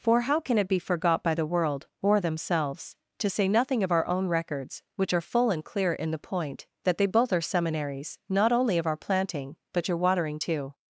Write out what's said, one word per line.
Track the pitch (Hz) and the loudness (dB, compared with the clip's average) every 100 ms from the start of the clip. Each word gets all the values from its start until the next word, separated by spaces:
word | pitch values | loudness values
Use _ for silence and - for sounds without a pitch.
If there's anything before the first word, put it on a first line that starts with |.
For | - 233 | 2 2
how | 240 311 | 2 -2
can | 320 220 | 2 0
it | 190 | 2
be | 185 | 0
forgot | - 170 175 165 | 0 0 2 2
by | 170 | 0
the | 160 | 0
world | 156 175 160 139 - _ | 0 0 0 -2 -8 _
or | 202 208 | 2 2
themselves, | 165 156 - 170 147 - - - _ _ | 2 -4 -2 0 0 -4 -14 -20 _ _
to | 202 | -4
say | - 190 | 0 2
nothing | 220 262 247 | 2 2 0
of | 185 | 2
our | 170 - | 0 2
own | 180 185 | -2 0
records, | 165 165 143 135 - _ | -2 -2 -8 -8 -14 _
which | - 190 | -4 0
are | 175 | -2
full | - 233 247 | 0 0 2
and | 165 | 0
clear | - 202 185 | -2 -2 0
in | 160 160 | 0 -2
the | 156 | -4
point, | - 185 151 - - _ | -4 -4 -4 -8 -16 _
that | 185 175 | -2 0
they | |
both | 196 220 247 | 2 2 2
are | 175 | 0
seminaries, | - 180 165 160 147 135 143 - _ | 0 -2 0 -2 -4 -6 -10 -16 _
not | 190 226 | 2 2
only | 240 254 175 | 2 2 0
of | 165 | 0
our | 156 | -4
planting, | - 190 190 147 135 156 _ | -2 -2 0 -4 -8 -14 _
but | 175 170 | -4 -2
your | 170 | 0
watering | 180 185 156 151 | 2 2 0 -4
too. | - 156 135 - _ | -2 -2 -4 -10 _